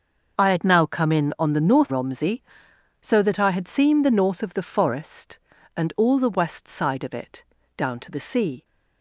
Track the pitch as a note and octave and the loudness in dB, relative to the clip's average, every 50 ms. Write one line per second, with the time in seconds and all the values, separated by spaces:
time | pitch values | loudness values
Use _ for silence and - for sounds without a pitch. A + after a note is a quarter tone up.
0 | _ _ _ _ _ _ _ - G3 G3 F#3 E3+ - F#3+ F3+ F3 D#3+ - - - | _ _ _ _ _ _ _ 0 2 2 2 2 4 4 4 4 4 2 0 -2
1 | E3 D3+ D#3+ D#3 D3 D3 - - D#3+ D3+ D3 D3+ D#3 F3+ A#3+ D4 C#4+ - C3+ C3 | 0 2 2 2 2 0 0 0 0 0 2 2 4 4 4 4 4 2 -2 -4
2 | B2+ C3 C3 - D3 F3 A3+ - _ _ - - - _ _ _ _ _ _ _ | -4 -4 -6 -4 -4 -4 -4 -6 _ _ -20 -20 -20 _ _ _ _ _ _ _
3 | - - A#3 G#3+ G3 G#3 G3 - G#3 G3+ F3 F#3+ F3+ - - - C#4+ D4 D4+ D4+ | -4 0 2 2 2 2 0 2 0 0 0 -2 -6 -4 0 2 4 4 4 4
4 | C#4 C#4+ A#3 G3+ F#3+ F#3+ F#3 - A3+ F#3 - G3 F3 - - G#3+ F#3 C#3 A#2 C#3 | 4 4 4 4 2 2 0 -4 -8 -6 -6 -8 -8 -4 0 0 0 0 0 -4
5 | E3 - - - - _ - _ _ _ _ _ _ _ _ E3+ E3 E3 - - | -8 -12 -16 -18 -16 _ -20 _ _ _ _ _ _ _ _ -4 -4 -4 0 0
6 | A3 A#3+ C4+ C4+ B3+ A#3+ F#3 F#3 F3 D#3+ - - _ - - - E3+ C#3+ C3+ C3+ | 2 2 2 2 0 0 0 -2 -2 -2 -6 -14 _ -14 -8 -4 -4 -4 -2 -4
7 | - B2+ - A#2+ - _ - - _ _ _ _ _ _ _ - D3+ C3 A#2+ A#2+ | -6 -8 -8 -10 -12 _ -18 -20 _ _ _ _ _ _ _ -6 -6 -4 -4 -8
8 | - - D3 C#3+ - - - D3 A3 E3 B2+ - _ _ _ _ _ _ _ _ | -12 -10 -12 -10 -10 -4 -2 -2 -2 -2 -6 -10 _ _ _ _ _ _ _ _